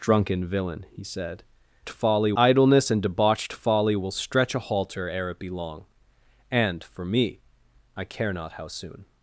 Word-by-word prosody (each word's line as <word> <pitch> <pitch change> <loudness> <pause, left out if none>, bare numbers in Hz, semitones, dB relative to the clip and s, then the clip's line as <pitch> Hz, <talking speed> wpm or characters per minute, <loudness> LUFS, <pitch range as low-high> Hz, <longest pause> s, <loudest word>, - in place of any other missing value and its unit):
"Drunken 95 -4 +2
villain," 90 -3 -5
he - - -15
said, - - -8 0.5
"folly 105 -1 +1
idleness 135 +2 +6
and 110 -3 +2
debauched 105 +3 +1
folly 110 -2 +1
will 95 -1 -4
stretch 130 +5 0
a 130 - -1
halter 95 -4 -4
ere 90 -1 -4
it 90 - -11
be 95 - -9
long, 85 -4 -9 0.7
and, 110 -9 +1
for 90 - -13
me, 110 +4 0 0.5
I - - -7
care 110 -3 -4
not 85 -3 -9
how - - -11
soon!" - - -12
105 Hz, 165 wpm, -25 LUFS, 90-115 Hz, 0.7 s, idleness